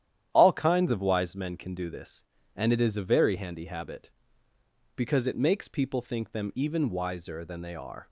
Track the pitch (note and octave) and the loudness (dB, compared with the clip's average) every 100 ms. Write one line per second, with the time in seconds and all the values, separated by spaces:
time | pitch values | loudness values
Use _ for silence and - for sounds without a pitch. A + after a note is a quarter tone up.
0 | _ _ _ A#2+ F3+ - D#3 F3+ F3 G#2+ | _ _ _ 6 6 6 2 2 2 2
1 | G2 F#2 F2+ F#2+ F#2 F2+ F#2 F2+ F2 C#2+ | 2 2 0 -4 -6 -6 -8 -6 -6 -8
2 | - - _ _ _ - A2+ A#2+ A#2+ G#2 | -14 -18 _ _ _ -2 2 4 2 0
3 | F#2 C3 C#3 F#2+ F#2 E2 E2 E2+ D#2 C#2+ | 2 4 4 2 -4 -8 -8 -8 -8 -12
4 | - _ _ _ _ _ _ _ _ - | -14 _ _ _ _ _ _ _ _ -6
5 | A#2+ C#3 A#2+ - C#3+ G3+ - - C3 B2+ | 0 2 0 0 2 0 -2 -2 -2 -2
6 | - A#2 A2+ A2 G#2 B2+ D3 D#3+ C3+ F2+ | -4 -4 -4 -4 -4 -2 -2 0 0 0
7 | F2+ F2+ E2+ D#2+ E2 F2 F2 E2+ C2+ G1+ | -2 -4 -8 -8 -8 -8 -8 -8 -10 -12
8 | - | -14